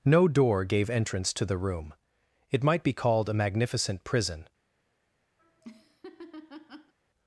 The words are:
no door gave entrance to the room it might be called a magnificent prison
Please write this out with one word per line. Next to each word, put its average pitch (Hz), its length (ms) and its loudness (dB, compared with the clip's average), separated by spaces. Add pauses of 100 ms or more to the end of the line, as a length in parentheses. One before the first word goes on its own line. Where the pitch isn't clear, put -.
no 170 240 6
door 123 380 2
gave 104 240 0
entrance 107 440 -2
to - 120 -2
the 95 140 -2
room 85 340 -6 (560)
it 123 140 0
might 160 180 2
be 135 120 0
called 110 360 0
a 107 60 -2
magnificent 104 680 -2
prison 85 440 -4 (2750)